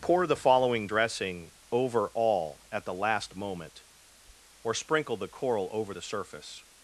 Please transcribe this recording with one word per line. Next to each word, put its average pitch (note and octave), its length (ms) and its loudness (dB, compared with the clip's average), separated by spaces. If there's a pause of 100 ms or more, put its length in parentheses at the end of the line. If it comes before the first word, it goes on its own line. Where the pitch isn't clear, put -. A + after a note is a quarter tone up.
Pour F3+ 240 4
the D3 100 4
following B2+ 520 4
dressing F#2+ 640 -2 (220)
over A#2+ 400 2
all F#2+ 480 0 (100)
at G#2+ 140 -4
the G2 80 -6
last G2+ 420 -2
moment, F#2 480 -10 (800)
or A2+ 100 0
sprinkle D3 440 -2
the F#2+ 100 -6
coral G#2+ 440 -2
over G#2+ 200 -4
the F2+ 120 -10
surface. - 640 -10 (180)